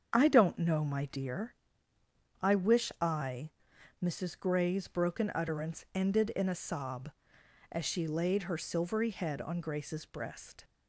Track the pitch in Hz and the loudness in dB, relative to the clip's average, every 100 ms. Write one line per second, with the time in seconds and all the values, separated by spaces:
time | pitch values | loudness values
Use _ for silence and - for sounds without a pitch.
0 | _ - 294 254 185 - 170 156 151 139 | _ 4 8 8 8 4 2 2 0 -2
1 | 139 139 131 135 233 _ _ _ _ _ | -4 -4 -4 -4 -6 _ _ _ _ _
2 | _ _ _ _ 190 202 185 233 - - | _ _ _ _ 2 4 6 4 4 -2
3 | 170 156 135 127 156 _ _ - - _ | -2 0 -4 -6 -10 _ _ -20 -20 _
4 | 175 - 180 - 185 180 175 190 - - | -4 -2 -8 -4 0 2 2 -2 -4 -2
5 | 175 170 214 - 165 156 160 - - 185 | -2 0 -2 -2 -2 -4 -4 -8 -8 -2
6 | 190 202 214 - 190 180 - 147 131 127 | 0 2 0 0 -2 -4 -6 -6 -4 -8
7 | 135 _ _ - _ _ - - - 180 | -10 _ _ -20 _ _ -8 -6 -4 -2
8 | 160 156 175 202 180 165 - 170 175 220 | -2 0 0 0 -2 -6 -2 -2 0 0
9 | 226 - 165 143 - 170 160 151 - 156 | -2 -2 -4 -4 -4 -4 -4 -6 -6 -10
10 | - - 117 - - - - _ | -8 -10 -8 -10 -18 -20 -20 _